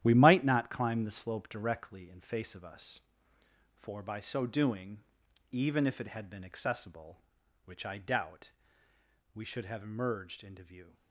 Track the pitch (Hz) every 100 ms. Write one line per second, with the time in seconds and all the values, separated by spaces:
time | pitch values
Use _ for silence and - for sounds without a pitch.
0 | 117 120 147 185 135 123 - - 120 117
1 | 107 - - 110 - 107 113 113 - 98
2 | 90 92 - 117 110 92 87 71 - -
3 | _ _ _ _ _ _ _ _ - 104
4 | 98 104 - 143 123 113 143 98 95 104
5 | _ _ _ - _ 123 143 147 139 -
6 | 98 110 98 98 92 - 127 - 90 82
7 | 80 92 _ _ _ _ - 90 104 101
8 | 92 123 82 90 - _ _ _ _ _
9 | _ _ _ 107 110 127 98 113 104 110
10 | 127 107 90 - 101 95 87 90 87 _
11 | _